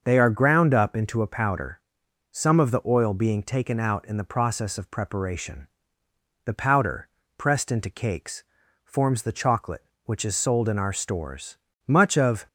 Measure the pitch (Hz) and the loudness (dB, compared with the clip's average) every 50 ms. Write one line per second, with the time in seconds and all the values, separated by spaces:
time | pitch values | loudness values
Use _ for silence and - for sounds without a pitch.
0 | _ 123 123 127 120 120 110 - 131 143 156 165 170 156 131 113 104 101 - 110 | _ 4 4 6 6 4 4 4 4 4 6 6 6 6 4 4 2 2 0 -4
1 | 110 - - 117 107 101 - - 110 104 92 85 69 65 - _ _ _ _ _ | -4 -2 -2 -2 -4 -2 -2 -4 -2 -2 -2 -4 -6 -10 -12 _ _ _ _ _
2 | _ _ _ _ _ _ _ - - 156 160 165 151 123 120 120 _ 110 123 123 | _ _ _ _ _ _ _ -2 2 4 4 4 4 4 0 -2 _ 2 2 2
3 | 117 107 101 95 110 110 107 104 98 - 131 131 120 - 120 113 113 110 104 98 | 2 2 0 0 0 0 0 -2 -2 -2 -4 -4 -2 -2 -2 -2 0 -2 -2 -2
4 | - - 107 104 98 _ - 123 120 120 110 - 113 98 - - 92 _ - - | -4 -6 -6 -6 -6 _ -2 0 0 0 0 -4 -6 -6 -6 -8 -10 _ -6 -6
5 | 101 - - 98 95 92 90 82 - - - 67 69 _ _ _ _ _ _ _ | -6 -4 -4 -4 -4 -4 -4 -6 -8 -10 -12 -14 -16 _ _ _ _ _ _ _
6 | _ _ _ _ _ _ _ _ _ - 107 - - 135 139 139 120 87 62 - | _ _ _ _ _ _ _ _ _ -8 -6 -2 2 4 4 4 4 0 -4 -8
7 | - _ _ _ _ _ _ - - 147 143 135 - - 123 113 - 95 - - | -14 _ _ _ _ _ _ -4 0 0 0 0 0 -2 -4 -4 -4 -6 -8 -4
8 | - 113 90 76 _ - - - _ _ _ _ _ _ _ _ _ _ - 143 | -4 -4 -4 -4 _ -12 -16 -16 _ _ _ _ _ _ _ _ _ _ -2 0
9 | 139 135 131 113 - 120 - - - 135 117 107 - - 80 - _ _ _ _ | 2 2 0 0 -2 -6 -6 -2 0 0 0 0 -2 -10 -12 -12 _ _ _ _
10 | _ - 113 - - 107 92 - - 135 120 120 117 113 104 104 98 98 98 - | _ -6 -6 -4 -4 -4 -4 -2 0 0 0 2 2 0 0 0 -2 -2 -4 -6
11 | - - 98 85 78 67 67 65 - - - _ _ _ _ _ _ - 135 170 | -6 -6 -6 -6 -6 -8 -10 -14 -16 -18 -20 _ _ _ _ _ _ 2 4 4
12 | 202 196 - 151 135 123 117 104 - _ | 4 4 4 2 2 2 0 -2 -6 _